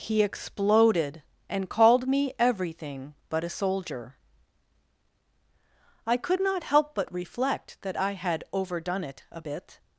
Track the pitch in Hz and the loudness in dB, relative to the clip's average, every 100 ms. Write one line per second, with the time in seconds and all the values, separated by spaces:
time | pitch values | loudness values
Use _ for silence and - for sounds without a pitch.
0 | - 214 208 - - - 202 214 226 180 | 0 0 0 -2 -12 -2 4 6 6 4
1 | 143 151 _ _ _ 196 190 - 226 240 | -2 -6 _ _ _ -6 -4 6 6 6
2 | 254 277 285 - 247 202 180 160 147 135 | 2 0 0 2 0 2 -4 -6 -8 -8
3 | 139 - _ 160 170 - 196 190 185 131 | -12 -16 _ -4 -4 -4 -2 -2 -4 -10
4 | 117 - _ _ _ _ _ _ _ _ | -10 -18 _ _ _ _ _ _ _ _
5 | _ _ _ _ _ _ _ _ _ _ | _ _ _ _ _ _ _ _ _ _
6 | - 247 - - 381 392 - 294 294 - | -2 -2 0 0 2 -2 2 2 2 -6
7 | - 180 175 - 262 180 - - 190 - | -4 -6 -8 -4 -2 -2 -8 -10 -8 -4
8 | 196 196 185 160 - 190 185 175 170 190 | -4 -4 -4 -4 -4 -6 -4 -6 -4 -6
9 | 147 - _ 165 151 151 _ - _ | -6 -12 _ -12 -8 -10 _ -20 _